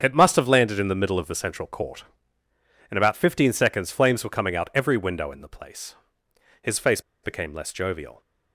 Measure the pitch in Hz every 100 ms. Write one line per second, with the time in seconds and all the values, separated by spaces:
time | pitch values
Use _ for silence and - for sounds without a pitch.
0 | 135 143 180 - 127 131 113 101 98 95
1 | 98 92 85 85 92 - - - - 80
2 | - _ _ _ _ _ _ _ _ 101
3 | 107 - 175 - 135 - 120 104 90 -
4 | 131 120 113 - 95 87 85 135 135 120
5 | 92 85 73 69 71 - 69 - - -
6 | _ _ _ _ _ _ - 104 135 107
7 | _ _ - - 80 76 76 - 95 82
8 | 67 60 _ _ _